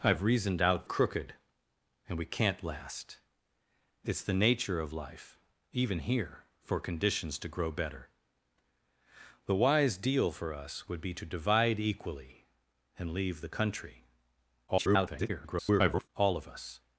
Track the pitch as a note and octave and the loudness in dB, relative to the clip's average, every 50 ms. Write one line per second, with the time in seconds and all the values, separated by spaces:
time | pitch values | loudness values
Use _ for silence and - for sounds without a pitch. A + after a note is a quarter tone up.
0 | - A2+ F#2 D#2 F#2+ A2 B2 A#2 F#2+ G2+ F#2 E2+ F#2 F2+ F#2 F2+ - - - - | 6 4 4 4 4 2 2 2 2 0 2 4 6 4 4 2 0 -4 2 2
1 | C3 - - E2 D2+ - - _ _ _ _ _ _ _ _ _ _ _ _ _ | 2 2 2 -6 -6 -6 -16 _ _ _ _ _ _ _ _ _ _ _ _ _
2 | _ - F2+ E2 E2 - - - A2+ G2+ F#2 - F#2 E2 C#2+ C2+ - - - - | _ -6 -6 -6 -4 -6 -2 0 0 0 0 -2 -6 -8 -6 -8 -10 -12 -12 -12
3 | - - - - _ _ _ _ _ _ _ _ _ _ _ _ _ _ _ _ | -12 -14 -18 -20 _ _ _ _ _ _ _ _ _ _ _ _ _ _ _ _
4 | _ A#2 - - - - F#2+ F#2+ G2+ A#2 B2+ B2 - - F#2 E2 D#2 D2 D#2 D#2+ | _ -4 -4 -2 -2 0 2 4 4 4 2 2 -2 -4 -2 -4 -4 -4 -6 -8
5 | D2 C#2 - - - - - _ _ _ _ _ _ _ - B2 B2+ A2 G2 D#2+ | -8 -10 -14 -18 -20 -20 -20 _ _ _ _ _ _ _ -2 -2 0 0 -2 -2
6 | C#2+ - B2+ B2 F2+ - - - _ _ _ _ _ - G2 E2 - - F2 D#2+ | -2 -2 -2 -2 -2 -4 -10 -20 _ _ _ _ _ -2 -2 -2 -2 -4 -2 0
7 | G2 G#2 - - - D#2 D2 - - E2 - F2+ E2 E2 D#2 E2 E2 D2 C2+ C2+ | 0 0 0 0 -6 -6 -8 -8 -8 -8 -4 -2 -2 -2 -2 -4 -4 -4 -6 -10
8 | - _ _ _ _ _ _ _ _ _ _ _ _ _ _ _ _ _ _ _ | -16 _ _ _ _ _ _ _ _ _ _ _ _ _ _ _ _ _ _ _
9 | _ _ - - - - - _ _ - G2 F#2+ A#2 C3+ D3+ D3+ C#3+ B2+ G2 F#2 | _ _ -20 -20 -20 -20 -20 _ _ 0 2 4 4 4 4 4 2 2 0 0
10 | F#2+ C3 C3+ C#3 G#2 F2 D#2+ - E2+ D#2+ D2+ D2 C#2+ D2 - - - - F2+ D#2+ | -2 0 2 4 2 2 0 -4 -6 -6 -6 -6 -8 -10 -12 -12 -6 -6 -6 -4
11 | D#2 F#2 F2 - - D#2 - E2+ D2+ G2+ G#2+ A2 A#2 A#2 A2+ G#2 G#2+ G#2+ G#2 - | -4 -6 -6 -6 -8 -6 -6 -4 0 2 4 4 4 2 2 0 0 -2 -2 -2
12 | - F#2 D2+ C2+ C2 - - - _ _ _ _ _ _ _ _ _ _ _ - | -6 -8 -8 -8 -12 -16 -20 -20 _ _ _ _ _ _ _ _ _ _ _ -6
13 | F2+ E2 D#2+ F#2+ F#2+ F#2 F2 D#2 D#2 E2 - - A2 G#2+ - - - D#2+ - - | -6 -4 -2 -2 -2 -2 -4 -6 -10 -10 -2 0 0 0 0 -4 -12 -12 -18 -20
14 | _ _ _ _ _ _ _ _ _ _ _ _ _ _ F#2+ F#2 - F#2+ G2+ G2 | _ _ _ _ _ _ _ _ _ _ _ _ _ _ 0 2 4 6 4 4
15 | F#2+ F2 - - F#2+ - G2 D2+ D2 - - F2 - - G#2 F#2 F#2 F2 - - | 4 2 -2 -4 -2 -2 -4 -6 -6 -6 -6 -4 2 4 6 6 6 6 4 0
16 | - _ _ - G2+ G2 F2+ D#2+ - - - - - - - - _ _ _ | -4 _ _ 2 2 2 2 0 -6 -8 -14 -12 -14 -14 -14 -18 _ _ _